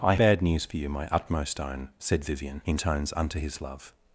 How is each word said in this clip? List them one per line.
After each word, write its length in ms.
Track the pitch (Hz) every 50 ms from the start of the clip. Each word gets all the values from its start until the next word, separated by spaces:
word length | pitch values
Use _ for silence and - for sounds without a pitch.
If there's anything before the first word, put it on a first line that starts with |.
| -
"I 120 | 92 95
bad 240 | 104 113 107 104 87
news 240 | 90 85 82 78 -
for 140 | - -
you, 100 | 80 71
my 200 | 71 73 71 78
utmost 520 | - - 82 - - 87 78 73 - - -
own," 300 | 73 67 67 67 67 65 _ _
Said 240 | - - 92 78 69
Vivian 380 | - 76 69 71 69 69 73 -
in 140 | - 76 73
tones 340 | - 85 76 73 73 71 -
unto 240 | 82 82 78 -
his 240 | 80 76 73 - -
love. 320 | 73 67 67 69 - - _ _ _ _